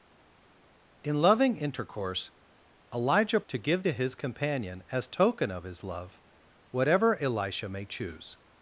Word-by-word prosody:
In 150 +1 0
loving 225 +6 +6
intercourse 100 -10 -5 0.6
Elijah 210 - +3
to 130 - -4
give 165 - 0
to 185 -4 +2
his 130 -1 -2
companion 120 -8 -4
as 130 -1 -1
token 225 - +2
of 90 -2 -8
his 90 0 -10
love 90 -1 -10 0.5
whatever 175 - +4
Elisha 105 -5 -1
may 100 +1 -8
choose. 100 - -8
130 Hz, 125 wpm, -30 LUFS, -, 0.6 s, loving